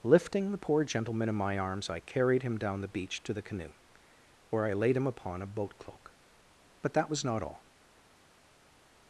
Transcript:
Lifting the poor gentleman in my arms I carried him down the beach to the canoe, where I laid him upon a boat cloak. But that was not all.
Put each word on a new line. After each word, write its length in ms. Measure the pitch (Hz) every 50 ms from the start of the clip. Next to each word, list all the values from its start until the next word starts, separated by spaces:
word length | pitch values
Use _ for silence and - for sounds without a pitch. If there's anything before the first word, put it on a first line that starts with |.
| -
Lifting 480 | 113 147 175 - - - 196 196 196
the 60 | 202
poor 260 | - - - 151 151 151
gentleman 460 | - - 113 113 113 113 113 113 110
in 60 | 107
my 220 | 104 98 98 98
arms 320 | 98 95 92 92 101 95 -
I 100 | 87 82
carried 420 | - - - 131 127 127 127 127
him 160 | 131 123 113
down 240 | 104 110 101 98 98
the 60 | 98
beach 340 | 98 - 101 92 95 - - -
to 100 | - 107
the 80 | 104
canoe, 320 | 101 - 107 95 82 78 - - - - - - - - - - - - - - - -
where 160 | - 110 107
I 80 | 110 98
laid 240 | 101 110 120 131
him 80 | 131 135
upon 360 | 135 117 - - 92 90 90
a 60 | 98
boat 300 | 98 104 110 101 98 -
cloak. 360 | - - - - - - - - - - - - - - - - - - - - -
But 120 | - 147 -
that 160 | 156 151 -
was 140 | 151 139 -
not 200 | 131 113 110 87
all. 200 | 71 - - - - - - - - - - - - - - - - - - - - - - - - - - - - - - -